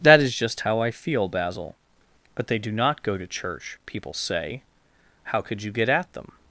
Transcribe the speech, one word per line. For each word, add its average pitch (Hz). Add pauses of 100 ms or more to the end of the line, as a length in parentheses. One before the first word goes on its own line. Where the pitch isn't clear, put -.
"That 156
is 131
just -
how 110
I 117
feel, 117
Basil. 90 (600)
But -
they 117
do 107
not 123
go 98
to 90
church, -
people 101
say; 85 (640)
how -
could 101
you 104
get 113
at 165
them?" - (200)